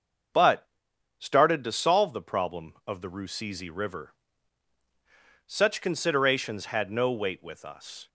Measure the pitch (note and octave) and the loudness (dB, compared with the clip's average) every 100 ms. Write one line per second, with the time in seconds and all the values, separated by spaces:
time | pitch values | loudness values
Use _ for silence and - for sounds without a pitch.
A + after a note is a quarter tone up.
0 | _ _ _ D#3 F3 G#2 _ _ _ _ | _ _ _ 6 6 4 _ _ _ _
1 | _ _ - C#3 D#3+ D#3+ A#2 - E3 F#3 | _ _ 2 6 6 4 -4 -2 2 4
2 | G3 A#2 E2+ G#2 F2 E2+ D#2+ - - F#2+ | 2 -2 -4 -2 -2 -6 -14 -14 -10 -8
3 | F#2 F#2+ F#2 - G#2+ F2+ F2+ E2 G2+ F2 | -8 -10 -10 -8 -10 -10 -10 -6 -6 -8
4 | C2+ _ _ _ _ _ _ _ _ _ | -14 _ _ _ _ _ _ _ _ _
5 | _ _ _ _ _ - G#3 - F#3+ D#3+ | _ _ _ _ _ 0 0 2 -6 -2
6 | E3+ C#3 C3+ C3+ - G#2+ - A2+ F#2+ A2+ | 0 2 4 2 -2 -8 -4 -4 -2 0
7 | B2+ A#2 G2+ F2+ E2 D2+ D2+ C#2+ - - | 0 0 -4 -4 -12 -14 -14 -16 -18 -18
8 | - | -18